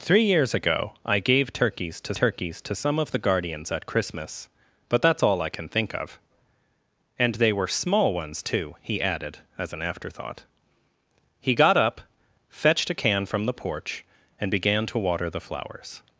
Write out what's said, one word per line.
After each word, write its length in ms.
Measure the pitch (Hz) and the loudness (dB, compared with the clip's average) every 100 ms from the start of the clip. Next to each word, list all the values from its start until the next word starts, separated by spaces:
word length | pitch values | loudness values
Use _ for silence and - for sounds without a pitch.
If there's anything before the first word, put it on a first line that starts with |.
Three 220 | - 196 | 4 4
years 320 | 220 180 131 | 6 4 2
ago 380 | 101 85 80 - - | 0 0 0 -2 -6
I 140 | - 104 | -2 0
gave 340 | 92 131 131 | 4 2 2
turkeys 480 | - 120 - 87 - | 0 -2 0 -8 -8
to 140 | - | -6
turkeys 480 | 98 120 - 87 82 | 0 0 0 -8 -8
to 140 | - | -8
some 240 | 101 147 151 | -4 -2 -2
of 140 | 151 | -2
the 120 | 110 | 0
guardians 460 | 104 92 87 78 78 | 2 2 0 -8 -6
at 160 | 80 - | -6 -2
Christmas, 600 | 113 - 87 78 - - _ _ _ _ | -2 -2 -8 -10 -12 -16 _ _ _ _
but 120 | 123 | 2
that's 220 | 165 156 | 4 4
all 180 | 113 92 | 2 2
I 80 | 82 | -2
can 180 | - 82 | -6 -4
think 280 | 110 110 | -2 -2
of. 240 | 80 76 - _ _ _ _ _ _ _ _ _ - | -6 -8 -12 _ _ _ _ _ _ _ _ _ 0
And 160 | 120 | 0
they 160 | 104 113 | 4 4
were 160 | 101 92 | 4 0
small 460 | - 180 208 147 | -2 0 2 2
ones, 300 | 87 78 78 | 0 -4 -8
too," 320 | - 107 78 - | -4 -4 -4 -10
he 220 | - 104 | -6 -2
added 380 | 92 82 76 - _ - | -2 -2 -6 -12 _ -8
as 160 | 90 | -8
an 80 | 80 | -4
afterthought. 600 | 85 85 - - 58 - - _ _ _ _ _ _ _ _ _ | -6 -6 -10 -10 -10 -12 -18 _ _ _ _ _ _ _ _ _
He 140 | - | 0
got 240 | 120 160 185 | 4 4 6
up, 220 | 113 - - _ _ _ _ | 2 -2 -20 _ _ _ _
fetched 400 | - 151 165 - | 2 2 4 -2
a 40 | |
can 300 | 170 113 101 | 0 2 2
from 200 | 95 104 | 0 0
the 100 | 110 | -2
porch, 500 | - 90 78 - - - _ _ _ | -2 -4 -4 -6 -12 -16 _ _ _
and 120 | 101 | -2
began 340 | 98 101 104 110 | 2 4 2 0
to 120 | 117 | 0
water 320 | 95 85 85 | 0 0 -2
the 100 | 85 | -4
flowers. 640 | - 73 - - - - _ | -6 -8 -8 -14 -16 -18 _